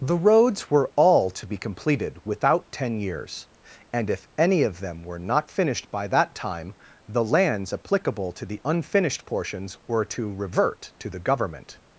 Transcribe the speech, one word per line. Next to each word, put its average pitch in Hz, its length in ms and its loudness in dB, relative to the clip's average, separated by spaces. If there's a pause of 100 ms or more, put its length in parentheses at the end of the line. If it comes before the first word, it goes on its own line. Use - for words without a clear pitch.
The 160 140 0
roads 214 540 4
were 143 240 4
all 147 340 6
to - 160 -10
be 98 120 -6
completed 101 680 -2
without 170 480 0
ten 117 280 -4
years, 90 500 -8 (420)
and 117 160 -2
if 101 180 -2 (120)
any 175 240 4
of 92 180 -2
them 85 220 -8
were 87 160 -10
not 113 320 -2
finished 156 400 -2
by 101 180 -6
that 160 260 0
time 85 400 -8 (320)
the 117 160 0
lands 113 520 0
applicable 104 580 -2
to - 140 -12
the 98 180 -8
unfinished 170 600 0
portions 95 500 -6 (100)
were 113 200 0
to 107 280 -6
revert 98 680 -2
to 107 100 -8
the 92 100 -10
government. 95 600 -2 (180)